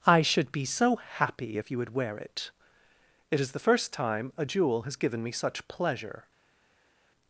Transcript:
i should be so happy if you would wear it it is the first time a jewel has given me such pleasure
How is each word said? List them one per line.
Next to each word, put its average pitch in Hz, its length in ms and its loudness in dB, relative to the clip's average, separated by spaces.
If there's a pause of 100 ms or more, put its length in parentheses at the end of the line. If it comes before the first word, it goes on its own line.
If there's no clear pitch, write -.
i 170 180 8
should 147 280 0
be 143 140 -4
so 240 300 2
happy - 640 -4
if 107 160 -6
you 123 60 -2
would 113 140 -4
wear 117 240 -2
it - 340 -10 (800)
it 143 100 2
is 131 100 -2
the 143 80 -8
first - 340 4
time 117 440 -2
a 160 80 -2
jewel 135 400 2
has 127 160 -8
given 117 260 -2
me 117 80 -4
such - 380 -4
pleasure 131 560 -4 (1040)